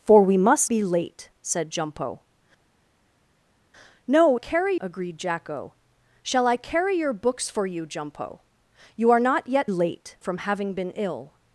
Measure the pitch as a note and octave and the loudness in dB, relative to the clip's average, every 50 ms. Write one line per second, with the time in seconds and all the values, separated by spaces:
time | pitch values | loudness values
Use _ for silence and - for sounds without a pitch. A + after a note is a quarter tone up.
0 | _ - G#3 G#3+ G3 F#3 G3 F#3+ F#3 A3 C#4+ D4+ - - A#3+ A3 G#3 F3+ F3+ F3 | _ 8 8 8 8 6 4 4 4 4 4 2 2 0 0 -2 0 0 -2 -2
1 | E3+ - _ - - - _ _ - - - F3+ D#3+ D#3 - F3 D#3+ D3+ D3 - | -2 -4 _ -20 -20 -20 _ _ -10 -6 -6 -6 -6 -6 -6 -6 -6 -6 -6 -8
2 | C#3+ A#2+ F2+ - _ _ _ _ _ _ _ _ _ _ _ _ _ _ _ _ | -8 -8 -8 -12 _ _ _ _ _ _ _ _ _ _ _ _ _ _ _ _
3 | _ _ _ _ _ _ _ _ _ _ _ _ _ _ _ - - - _ _ | _ _ _ _ _ _ _ _ _ _ _ _ _ _ _ -20 -20 -20 _ _
4 | _ - C4 D#4+ E4+ D#4 B3+ A#3 - - D#4+ E4 F#4 G4+ F#4+ E4+ - F3+ E3 F#3 | _ 2 4 4 6 6 4 2 -2 -2 -2 -2 0 0 -2 -4 -4 -8 -8 -8
5 | F3+ F3 E3+ D#3 - F3+ E3+ E3 _ - D3+ C3 F#2+ - _ _ _ _ _ _ | -10 -10 -8 -8 -6 -6 -6 -6 _ -10 -10 -10 -10 -14 _ _ _ _ _ _
6 | _ _ _ _ _ - - B3+ B3 B3 A#3+ A#3+ - - - E4 F4+ G4 G4 E4+ | _ _ _ _ _ -2 0 2 2 2 0 -2 -4 -4 -2 -2 0 0 0 0
7 | D#4 C#4+ B3 F3+ - A#3+ B3+ - - - - A3 G3 F#3+ F3+ E3 D#3+ D3+ - E3+ | -2 -2 -4 -2 -2 -4 -2 -2 -8 -6 -4 -4 -4 -4 -6 -8 -10 -8 -10 -10
8 | D3 D3 _ - A#2 - - - _ _ _ _ _ _ _ _ - - _ - | -10 -10 _ -10 -12 -12 -12 -18 _ _ _ _ _ _ _ _ -20 -20 _ 2
9 | A3+ A#3 A#3+ A#3 A#3+ B3+ C#4 - - B3 B3+ C4+ - - F#3+ F3 F3 E3+ - _ | 4 4 6 6 4 2 2 0 -2 0 -2 -2 0 0 0 0 0 0 -2 _
10 | _ - - _ - - F3+ F3 - G3+ G3+ G3 G3+ G3 F#3+ F#3+ F#3 F3+ - - | _ -20 -20 _ -8 -8 -8 -6 -4 -6 -4 -4 -4 -6 -4 -6 -6 -6 -6 -6
11 | G#3+ F#3 D3+ A2+ C3+ D3 _ _ _ _ | -6 -4 -6 -8 -12 -16 _ _ _ _